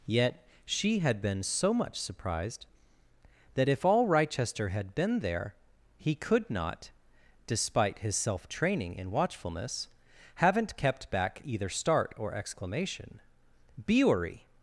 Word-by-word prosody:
Yet 125 +8 +2 0.2
she 210 +2 +2
had 120 - +1
been 100 -2 -2
so 140 - +3
much 230 -3 -1
surprised 90 -4 -5 0.9
that 130 +1 +4
if 140 +5 +2
all 225 +6 +7
Wrychester 150 - +2
had 100 0 -5
been 215 +10 +1
there 85 - -4 0.4
he 155 0 -1
could 225 - +1
not, - - -5 0.6
despite - - +1
his 105 -3 -2
self 95 -3 -1
training 160 - -1
in 95 +1 -9
watchfulness, 105 - -3 0.5
haven't 200 +5 +3
kept 135 -2 -1
back 95 -1 -1
either 110 -9 -4
start 85 - +1
or - - -5
exclamation. - - -6 0.7
Bewery! 250 +6 +4
130 Hz, 125 wpm, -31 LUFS, -, 0.9 s, all